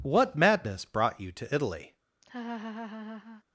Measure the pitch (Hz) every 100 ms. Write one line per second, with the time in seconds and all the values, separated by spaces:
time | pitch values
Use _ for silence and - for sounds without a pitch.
0 | - 247 254 151 185 214 110 95 - 110
1 | 113 - 92 87 117 143 127 78 - _
2 | _ _ _ 247 233 233 220 220 226 220
3 | 214 220 220 220 _